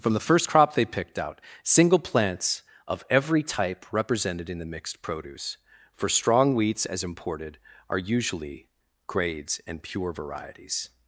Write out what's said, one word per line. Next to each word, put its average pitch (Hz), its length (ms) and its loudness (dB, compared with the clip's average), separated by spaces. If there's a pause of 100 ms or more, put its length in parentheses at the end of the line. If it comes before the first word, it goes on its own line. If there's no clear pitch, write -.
From 113 120 2
the 107 60 2
first 165 300 4
crop 151 280 6
they 120 100 4
picked - 340 -6
out 78 220 -6 (240)
single 170 340 6
plants - 640 0 (240)
of 92 240 -4
every 151 320 4
type 92 500 -4
represented 98 560 -2
in 87 100 -6
the 85 60 -8
mixed 80 380 -10
produce, 76 540 -8 (360)
for - 160 -4
strong 131 460 4
wheats 107 320 0
as 92 160 -6
imported 80 560 -8 (300)
are 95 100 -2
usually 90 720 -4 (400)
grades 82 580 -4
and 82 160 -10
pure 90 300 -6
varieties. 73 800 -10 (160)